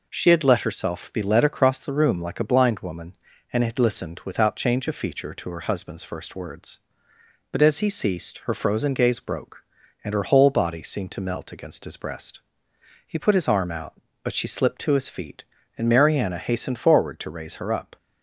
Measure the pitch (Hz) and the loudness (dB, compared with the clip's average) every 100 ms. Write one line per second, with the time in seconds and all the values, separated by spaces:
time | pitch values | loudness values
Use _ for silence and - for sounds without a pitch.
0 | _ - 175 170 143 120 113 - 90 87 | _ 0 4 4 6 4 2 -2 -4 -4
1 | - 110 98 110 147 - 131 131 - 143 | -6 -4 2 4 2 4 2 2 -6 0
2 | 151 87 85 - 110 127 127 110 90 82 | 0 0 -4 -4 0 4 4 0 -8 -8
3 | 82 - _ _ _ 120 120 117 117 - | -12 -16 _ _ _ -2 -2 2 2 0
4 | 82 82 - 90 107 - 127 123 143 - | -8 -10 -8 0 0 0 -2 0 -2 -4
5 | 90 - 78 80 92 85 - 98 - 82 | -6 -6 -10 -10 -8 -6 -2 -4 -4 -12
6 | - 80 - 95 87 78 - - _ _ | -10 -10 -10 -10 -10 -10 -14 -18 _ _
7 | _ _ _ _ _ 135 151 - 208 - | _ _ _ _ _ 4 4 4 0 0
8 | 104 90 - - - 110 104 107 143 127 | 0 -2 -6 -6 -6 -2 0 0 -2 2
9 | 123 120 - 80 - - _ _ _ _ | 2 0 -4 -6 -8 -20 _ _ _ _
10 | 107 104 - 135 139 131 85 82 - - | -4 -2 4 6 6 4 0 -2 -4 -4
11 | 92 - 92 90 - 85 78 - - - | -6 -6 -4 -6 -8 -14 -12 -10 -10 -8
12 | 76 67 - - _ _ _ _ _ _ | -8 -6 -8 -10 _ _ _ _ _ _
13 | _ 160 - 196 156 101 90 82 73 _ | _ 0 2 2 2 2 0 -6 -8 _
14 | _ _ - - - - 127 - - 139 | _ _ -4 -2 -4 0 0 0 0 0
15 | - - 76 - - _ _ - 117 120 | 0 -6 -10 -12 -20 _ _ -4 4 6
16 | 151 151 101 87 - 120 - 123 113 120 | 4 2 -2 -2 -2 -2 -2 2 6 6
17 | 80 69 - 80 80 - 98 107 - - | 4 -6 -10 -8 -10 -8 -4 -4 -6 -20
18 | _ _ | _ _